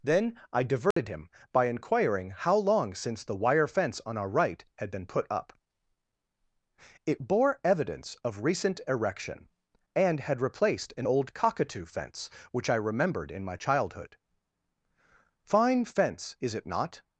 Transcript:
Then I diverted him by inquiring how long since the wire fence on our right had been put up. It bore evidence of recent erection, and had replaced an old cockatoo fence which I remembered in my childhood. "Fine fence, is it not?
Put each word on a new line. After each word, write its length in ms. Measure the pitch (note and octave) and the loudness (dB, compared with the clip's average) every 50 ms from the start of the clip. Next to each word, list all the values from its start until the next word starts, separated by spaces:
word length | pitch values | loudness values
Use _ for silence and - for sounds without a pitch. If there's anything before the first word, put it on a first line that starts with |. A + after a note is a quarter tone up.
| - | 2
Then 360 | C3+ D#3 F#3+ A3 A#3 A3+ - - _ | 4 4 4 2 0 -4 -8 -16 _
I 120 | - B2 C3 | 0 0 2
diverted 460 | A#2+ C3+ A#2 A#2+ F#3+ - E3+ A#2+ | 2 0 2 2 2 2 2 -2
him 220 | - F2+ D#2 D#2 - _ - - _ | -4 -10 -10 -12 -18 _ -20 -20 _
by 140 | - B2+ B2+ | 4 4 4
inquiring 640 | A#2+ A#2+ A#2 - - A3+ A#3+ G#3 B2+ G#2 F#2+ F#2 F#2+ | 4 0 -4 -2 0 2 2 4 2 2 0 -2 -6
how 260 | G2 - - E3+ G3 | -10 -4 2 2 2
long 380 | G#3+ G3+ F#3+ A3 G#3 C#3 G2+ F#2 | 4 4 4 4 4 2 -2 -6
since 300 | - - B2 A2+ A2 - | -6 -6 -6 -6 -6 -6
the 100 | - G#2+ | -6 -4
wire 320 | F#2+ G#2 A#2+ C#3+ D#3+ D3+ | 0 2 4 4 4 2
fence 340 | C#3 - G3 F3+ C3 G#2+ - - | 2 2 0 -2 0 -4 -8 -10
on 100 | A2 A2+ | -8 -6
our 120 | A2 G2+ G2 | -4 -4 0
right 360 | G2+ D3+ F3 A2+ E2+ - - _ _ | 2 2 2 2 -2 -8 -16 _ _
had 140 | - G#2+ F#2+ | -10 -10 -8
been 160 | G2 G2 F2+ | -8 -10 -10
put 200 | - - - - _ | -4 -4 -4 -2 _
up. 240 | G#2 F#2+ - - - _ _ _ _ _ _ _ _ _ _ _ _ _ _ _ _ _ _ _ _ _ _ _ _ _ - - - - _ | -4 -6 -6 -8 -20 _ _ _ _ _ _ _ _ _ _ _ _ _ _ _ _ _ _ _ _ _ _ _ _ _ -20 -20 -20 -6 _
It 220 | D#3+ D3 - C3 | -2 -2 -2 0
bore 320 | A2 F#3+ A3 C4 C#4+ C4+ - - | 0 2 4 4 2 0 0 2
evidence 500 | E3+ G3 E3 C3+ - D#2 B2+ B2 - - _ | 2 2 2 0 -4 -4 -8 -10 -16 -16 _
of 200 | - A#2+ G#2+ G2+ | -6 -6 -6 0
recent 380 | G#2+ D3+ F#3 - - G3 F#3 - - | 0 0 0 2 0 -2 -2 -2 -2
erection, 600 | - C3+ A#2+ A2 G2+ - - - - - - - _ _ _ _ _ _ _ _ _ _ | -2 0 0 0 -2 -2 -4 -12 -12 -12 -12 -16 _ _ _ _ _ _ _ _ _ _
and 260 | E3 F#3+ F3+ D#3+ C#3+ | 2 2 2 2 0
had 200 | - - C#3 A#2+ | -2 -2 0 0
replaced 520 | B2+ B2 - - G#3 G#3+ - - - - - | 0 -2 0 2 2 2 2 -2 -6 -12 -8
an 120 | - B2+ | -4 0
old 260 | B2+ B2+ C#3 C3+ - | 2 2 2 2 0
cockatoo 540 | _ - - A3+ A3 - D#3 - - G#2 E2+ | _ 0 0 0 2 0 -4 -2 -4 -10 -10
fence 420 | - - - D2 - - - - - - - - - | -8 -8 -8 -8 -8 -12 -14 -14 -14 -14 -20 -18 -6
which 160 | - B2 - - | -6 -2 0 2
I 60 | B2 | 0
remembered 560 | A2+ G#2 G#2+ A2 A#2+ D#3 F#3+ C3+ F#2 D2+ C#2+ | 2 0 -2 0 0 0 0 0 -4 -6 -6
in 140 | D#2 F#2+ G2 | -8 -8 -8
my 120 | F#2 F2+ | -8 -8
childhood. 600 | - - - C3+ C#3+ A2+ F2+ - - - - - _ _ _ _ _ _ _ _ _ _ _ _ _ _ _ _ _ _ _ _ _ _ _ _ _ _ | -6 0 0 2 2 0 -2 -6 -12 -14 -14 -16 _ _ _ _ _ _ _ _ _ _ _ _ _ _ _ _ _ _ _ _ _ _ _ _ _ _
"Fine 420 | - - G#3 A#3 B3 C4 B3 A#3 | 2 4 4 4 4 2 2 0
fence, 500 | - - - F3+ B2+ E2+ - - - - _ | 0 2 2 2 2 0 -6 -12 -16 -10 _
is 140 | - A#2+ G#2 | -6 -4 -4
it 120 | G#2 _ | -6 _
not? 340 | - F2 F#2+ C3+ E3+ - - _ _ _ | -4 -2 -2 -2 -4 -8 -18 _ _ _